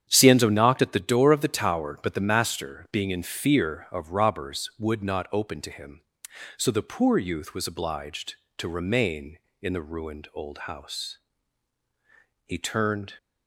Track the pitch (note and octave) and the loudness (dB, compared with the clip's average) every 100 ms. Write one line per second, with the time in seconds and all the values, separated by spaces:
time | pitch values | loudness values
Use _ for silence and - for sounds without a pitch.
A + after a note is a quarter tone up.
0 | _ - C3 B2+ A#2 G#2 A#2 C3 B2+ G#2 | _ 8 10 10 6 6 4 4 0 0
1 | F2+ A#2+ C#3 D3+ D3+ - G#2 E2+ D2 D2+ | 0 4 4 4 0 0 0 0 -4 -6
2 | F#2+ F#2+ G2+ A2 A2+ - C#2 C#2+ F2 G#2+ | -4 -2 2 2 2 -4 -10 -14 -6 -4
3 | G2 F2+ E2+ - C#3 C#3+ E2 D2+ - F2+ | -2 -4 -6 -2 2 4 2 -4 -8 -8
4 | E2 F#2+ A2 E2+ C#2 - - - G#2+ A2+ | -4 2 2 2 -10 -8 -10 -4 -2 0
5 | G2 F#2+ F2 G#2 G#2+ D#2 - - D2 C#2+ | 0 -2 -2 -4 -2 -8 -10 -12 -16 -18
6 | _ _ - - - - - G#2+ - - | _ _ -20 -18 -18 -2 0 0 -4 0
7 | B3+ G#3+ F2+ D#2+ - F#2+ F2+ E2+ E2 D2+ | 2 4 0 -4 -6 -8 -6 -4 -4 -4
8 | D2 - - - _ - F#2+ E2+ F2 B2 | -8 -12 -12 -14 _ -10 -6 -4 0 2
9 | G#2 D2+ C#2+ D#2+ _ _ G2 F#2 D2+ E2 | 0 -2 -10 -16 _ _ -6 -4 -6 -8
10 | D#2+ D2+ - D#2 D2+ D2 - D2+ - - | -8 -10 -12 -12 -10 -10 -12 -12 -12 -12
11 | - - _ _ _ _ _ _ _ _ | -12 -14 _ _ _ _ _ _ _ _
12 | _ _ _ _ _ F2 - A2 G#2+ G#2 | _ _ _ _ _ -8 -4 -2 0 -2
13 | G2+ - _ _ | -6 -16 _ _